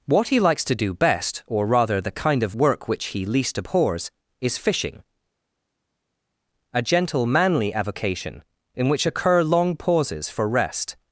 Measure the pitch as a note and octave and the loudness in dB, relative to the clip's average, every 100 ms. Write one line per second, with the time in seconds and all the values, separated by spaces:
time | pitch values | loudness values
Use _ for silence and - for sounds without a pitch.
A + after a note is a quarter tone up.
0 | - D#3+ A#3 C4 F#3 D#3 - A#2+ G#2 F2+ | 4 2 4 2 2 0 -2 0 0 2
1 | E3 F2+ - - _ A2 G#2 B2 A2+ G2 | 0 2 -4 -8 _ -2 2 2 2 0
2 | G2 - D#3 C#3 G#2+ A2 C#3+ G#2 - G#2+ | -2 -4 -2 0 -2 2 0 0 -4 -4
3 | - G2+ F#2+ C3 B2 - F#2 F#3 C3 F2 | -4 -4 -2 -2 -2 -6 -2 0 2 0
4 | - _ _ _ B2+ - - - - - | -6 _ _ _ -4 -2 -2 -2 -6 -10
5 | _ _ _ _ _ _ _ _ _ _ | _ _ _ _ _ _ _ _ _ _
6 | _ _ _ _ _ _ _ B2 A#2+ E3+ | _ _ _ _ _ _ _ -4 0 0
7 | F3+ C#3 A#2+ C#3+ F#3 D#3+ G#2 G#2+ G#2 - | 2 0 2 2 4 2 0 -2 -4 -2
8 | G#2 F#2 F2 A1 _ _ _ - B2+ D3 | -4 -2 -6 -12 _ _ _ -2 0 0
9 | E3 - F#3 F3 D#3 E3+ F3 E3 - E3+ | 0 0 2 4 4 2 2 -2 2 2
10 | C#3 D#2 - - G#2+ B2 F2 - - - | 0 -4 -8 -4 0 0 -2 -4 -10 -12
11 | _ | _